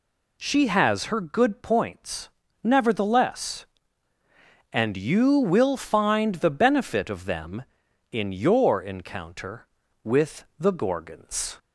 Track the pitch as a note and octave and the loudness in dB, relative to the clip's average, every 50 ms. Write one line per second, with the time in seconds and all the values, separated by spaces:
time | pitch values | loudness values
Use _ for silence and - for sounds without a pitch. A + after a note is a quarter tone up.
0 | _ _ _ _ _ _ _ _ - - - C#4+ D4 A3 F3+ F#3+ D3+ A#2 G#2 G2 | _ _ _ _ _ _ _ _ -6 0 2 2 2 4 4 4 4 4 4 0
1 | - - A3 A3+ F3+ C#3+ - G#3+ A#3+ A#3+ G3+ _ - - A3 A#3 F#3+ F#2 - _ | -2 -4 -4 -4 -4 -4 2 2 2 2 2 _ -2 0 0 0 0 -2 -6 _
2 | _ - - - - - _ _ _ _ _ _ - A3 C4 C#4 G#3+ A#3 G#3 - | _ -12 -12 -12 -12 -16 _ _ _ _ _ _ 0 4 4 4 4 4 2 2
3 | G3+ G#3 A3+ B3+ B3 - - - - - - - - _ _ _ _ _ _ _ | 0 2 4 4 2 2 -2 -8 -10 -10 -10 -12 -16 _ _ _ _ _ _ _
4 | _ _ _ _ _ _ _ _ _ _ _ _ _ _ - A#2+ A2+ G#2+ F#2+ F#2 | _ _ _ _ _ _ _ _ _ _ _ _ _ _ -2 0 0 0 -2 -4
5 | F#2 A2+ F3 G#3+ B3 C4+ C#4+ C#4+ C4 F3+ E3 A3 G#3 C#4 C#4 - - - - G#3+ | -2 0 2 2 4 4 2 2 2 4 4 4 4 2 0 -4 -4 0 0 0
6 | G#3 G#3 G#3+ G#3+ A3 A3 F#3+ D#3 - E3+ C#3+ C#3 A3+ C4 C#4+ C#4+ - - - G#2+ | 2 2 0 0 0 -2 -2 0 -2 -2 2 4 4 4 4 2 -2 -2 -4 -4
7 | F2+ - G#2 F2 F2+ G2 F2+ D#2+ D#2 E2 F#2 A#2 B2+ _ _ _ _ _ _ _ | -2 -2 -8 -8 -4 -4 -4 -4 -6 -10 -12 -12 -12 _ _ _ _ _ _ _
8 | _ _ - A#2 G#2 G2 F#2 F#2 G#2 D#3+ G#3+ C4 B3+ D#3 A2 F#2+ F2 G2+ F#2+ F#2 | _ _ -6 -4 -4 -4 -4 0 2 2 4 4 4 2 0 0 -4 -8 -10 -10
9 | F2 - - G2 E2 E2 E2+ - - F#2+ A2 A2+ - _ _ _ _ _ _ _ | -12 -12 -12 -12 -12 -12 -14 -12 -12 -12 -12 -14 -18 _ _ _ _ _ _ _
10 | _ A2 A#2+ C#3 D#3 D3 - - - _ _ _ D#3 G3+ F#3 D#3 B2 F#2+ F2+ E2 | _ 2 2 2 2 2 -6 -20 -20 _ _ _ -2 -2 0 0 -2 -2 -2 -4
11 | D#2+ E2 D#2 D2+ - _ - - - - - - _ _ | -6 -12 -20 -20 -16 _ -8 -8 -8 -8 -10 -14 _ _